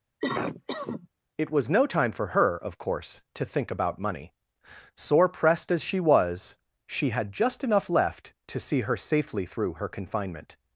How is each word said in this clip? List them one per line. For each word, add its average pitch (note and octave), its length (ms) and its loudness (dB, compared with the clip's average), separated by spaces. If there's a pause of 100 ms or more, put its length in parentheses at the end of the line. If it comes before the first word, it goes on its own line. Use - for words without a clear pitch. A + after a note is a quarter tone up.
(1400)
It D3+ 140 -4
was C#3+ 180 2
no G#3+ 200 4
time C3 240 2
for G2+ 160 -4
her, G2+ 300 2
of F#2 200 -8
course, - 460 -6 (100)
to - 100 -4
think - 280 -2
about F2+ 260 -2
money. F2 380 -6 (600)
Sore E3+ 320 4
pressed E3 440 2
as E3 100 0
she - 180 -2
was, G2+ 580 2 (280)
she - 240 -2
had G#2+ 220 -4
just B3 320 0
enough G#3+ 260 2
left A#2 440 0 (120)
to - 140 -4
see C3+ 220 0
her A2+ 140 0
safely B2+ 480 -2
through F2+ 340 -2
her G2+ 120 -6
confinement. F#2 680 -6 (180)